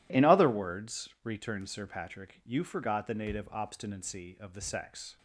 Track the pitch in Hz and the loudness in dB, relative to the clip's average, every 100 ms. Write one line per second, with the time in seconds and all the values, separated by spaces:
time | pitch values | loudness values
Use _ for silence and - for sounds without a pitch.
0 | _ 131 147 196 156 104 92 90 110 - | _ 6 10 10 8 4 -4 -6 -8 -10
1 | - _ 113 107 - 101 98 - 101 95 | -12 _ -8 -6 -6 -6 -8 -10 -10 -10
2 | 82 - 95 - - 127 175 190 120 104 | -10 -12 -18 -20 -4 -4 -2 -4 -2 -2
3 | 104 107 107 104 92 110 104 - 107 98 | -2 -4 -4 -6 -6 -8 -8 -8 -10 -8
4 | - 98 87 92 101 98 92 98 78 - | -10 -12 -14 -16 -16 -10 -6 -6 -8 -14
5 | - - | -16 -16